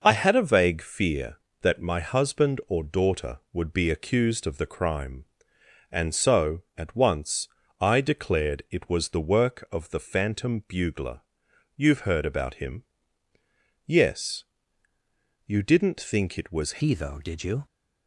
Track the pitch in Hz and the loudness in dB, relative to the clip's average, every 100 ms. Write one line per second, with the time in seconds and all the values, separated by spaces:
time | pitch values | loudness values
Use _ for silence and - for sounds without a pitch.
0 | 214 107 190 247 185 101 90 80 - - | 4 4 4 4 4 6 6 2 -10 -2
1 | 92 73 62 - _ _ 95 - 85 87 | 0 0 -6 -12 _ _ 0 0 -2 -4
2 | 80 127 139 - 143 135 - 87 78 92 | 0 0 0 2 0 0 -2 -4 0 2
3 | 95 92 60 60 _ 87 82 92 82 78 | 2 2 -6 -12 _ -4 -2 2 2 0
4 | - 123 117 113 82 71 78 - 87 76 | 0 2 2 0 -6 -4 -8 -2 -2 -2
5 | 67 65 - _ _ _ _ _ _ 87 | -6 -12 -18 _ _ _ _ _ _ -4
6 | 82 - - 110 78 82 _ - 80 113 | -2 2 4 4 2 -4 _ -14 -10 0
7 | 123 76 73 - - _ _ _ 95 123 | 2 2 -6 -8 -10 _ _ _ 0 2
8 | 139 151 - 82 76 71 - 90 - 87 | 0 -4 0 0 0 -4 -8 -10 -2 -2
9 | 80 85 78 104 123 - - 92 80 - | 0 -4 2 2 2 -4 -8 -8 -6 -8
10 | - 95 104 110 123 113 _ 92 87 - | -4 -2 -2 -4 -4 -6 _ -2 -2 -4
11 | 64 62 _ _ _ _ _ - 147 143 | -10 -10 _ _ _ _ _ 0 2 2
12 | 104 82 73 69 65 - 67 64 _ _ | 0 0 0 -4 -6 -8 -10 -10 _ _
13 | _ _ _ _ _ _ _ _ - 165 | _ _ _ _ _ _ _ _ 0 4
14 | 90 - - - _ _ _ _ _ _ | 4 0 -10 -10 _ _ _ _ _ _
15 | _ _ _ _ - 104 101 165 196 - | _ _ _ _ -4 -2 4 4 4 -2
16 | - 107 92 - - 78 78 - 151 92 | -4 -2 -2 -4 -6 -4 -4 -2 -2 -2
17 | 71 71 80 82 87 120 143 _ _ _ | -6 -8 -10 -8 -4 -6 -6 _ _ _